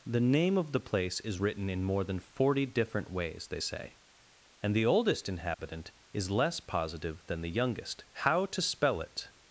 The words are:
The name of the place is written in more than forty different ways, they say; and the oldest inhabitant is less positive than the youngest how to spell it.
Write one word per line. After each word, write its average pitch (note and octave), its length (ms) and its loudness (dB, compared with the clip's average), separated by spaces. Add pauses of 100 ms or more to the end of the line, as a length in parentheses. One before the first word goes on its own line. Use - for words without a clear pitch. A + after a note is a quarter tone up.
The A#2 160 2
name D#3 360 4
of D#3+ 140 0
the C#3 80 2
place F#2 400 0
is G2+ 200 -4
written G2 320 0
in F#2 140 0
more F#2+ 220 2
than F#2 160 -2
forty C#3 440 0
different A2+ 460 0
ways, E2+ 380 -4
they D#2 100 -6
say; - 400 -8 (640)
and G#2 140 2
the A2+ 100 4
oldest G3+ 420 2
inhabitant E2 640 -6 (220)
is F#2+ 160 -2
less B2+ 320 0
positive E2 640 -4
than E2 160 -4
the E2+ 80 -4
youngest A2+ 640 -4
how E3+ 340 0
to - 160 -6
spell A#2+ 400 0
it. - 300 -10 (200)